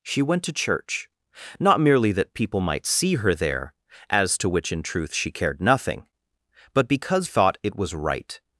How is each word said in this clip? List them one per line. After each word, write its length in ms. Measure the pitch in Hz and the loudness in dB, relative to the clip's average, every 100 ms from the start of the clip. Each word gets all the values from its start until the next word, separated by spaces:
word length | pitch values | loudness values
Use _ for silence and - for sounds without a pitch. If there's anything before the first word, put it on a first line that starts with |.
She 180 | - - | -4 -2
went 220 | 139 175 | 0 0
to 100 | 175 | -2
church, 540 | 151 - 80 - - - _ _ - - - | -4 -2 -2 -2 -10 -10 _ _ -20 -20 0
not 200 | 196 160 | 2 4
merely 320 | 151 135 107 | 6 6 4
that 200 | 95 - | 2 -2
people 280 | - 107 101 | -2 -2 0
might 240 | 90 73 | 0 -2
see 300 | - - 180 | -2 0 0
her 180 | 160 101 | 2 0
there, 400 | 82 80 65 69 _ _ - - | 2 -2 -2 -8 _ _ -20 0
as 280 | 104 95 - | 2 2 0
to 100 | 98 | 0
which 220 | 87 - | 0 -2
in 120 | 82 | -6
truth 300 | 78 92 76 | -4 -6 -4
she 180 | - 82 | -4 -6
cared 300 | - 82 71 | -2 -4 0
nothing, 440 | 95 131 - - - _ _ _ _ _ - | 2 2 0 -8 -12 _ _ _ _ _ -2
but 140 | 135 127 | -2 0
because 420 | 139 - 190 | -2 0 -2
thought 340 | 175 - 95 - | 0 2 2 2
it 140 | 104 - | -6 -4
was 180 | 90 | -6
right. 460 | 80 76 67 - - _ | -2 -4 -4 -8 -20 _